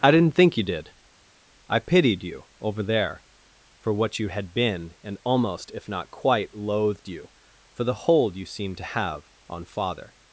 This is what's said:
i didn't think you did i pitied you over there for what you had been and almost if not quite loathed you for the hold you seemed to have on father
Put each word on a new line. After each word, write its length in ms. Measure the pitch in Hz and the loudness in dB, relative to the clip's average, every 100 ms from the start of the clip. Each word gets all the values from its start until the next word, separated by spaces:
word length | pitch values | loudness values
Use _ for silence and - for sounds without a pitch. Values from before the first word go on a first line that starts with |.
i 60 | 139 | 8
didn't 240 | 160 170 | 8 6
think 240 | 165 180 120 | 6 4 4
you 60 | |
did 300 | 98 82 - - _ _ _ _ _ _ - | -4 -6 -8 -20 _ _ _ _ _ _ -2
i 120 | 110 | -2
pitied 420 | - 180 139 92 | 4 4 4 2
you 240 | 87 69 - _ | -4 -12 -16 _
over 220 | 107 104 | -6 -4
there 400 | 101 110 90 90 _ _ _ _ _ _ | -2 0 0 -6 _ _ _ _ _ _
for 140 | 113 | -2
what 260 | 104 110 - | 0 0 -2
you 80 | 104 | -4
had 240 | 98 95 | -4 -4
been 420 | 98 120 90 82 - | 0 0 -2 -8 -12
and 160 | 107 101 | -12 -8
almost 460 | 120 127 113 87 - 110 | 0 0 0 -4 -10 -14
if 120 | - | -8
not 220 | 95 78 | -8 -8
quite 460 | - 135 117 92 107 | -4 0 0 -2 -8
loathed 520 | 104 107 107 98 - | -4 0 0 -2 -10
you 220 | 80 - _ _ _ _ | -14 -16 _ _ _ _
for 120 | - | -6
the 100 | 120 | -4
hold 420 | 113 - 165 117 90 | -2 2 4 2 -2
you 100 | 92 | -12
seemed 320 | - 98 90 | -8 -8 -8
to 160 | 92 | -8
have 360 | 113 92 76 _ _ - | -4 -4 -6 _ _ -14
on 160 | 82 | -12
father 520 | 82 - 92 82 - _ _ | -10 -4 -4 -6 -14 _ _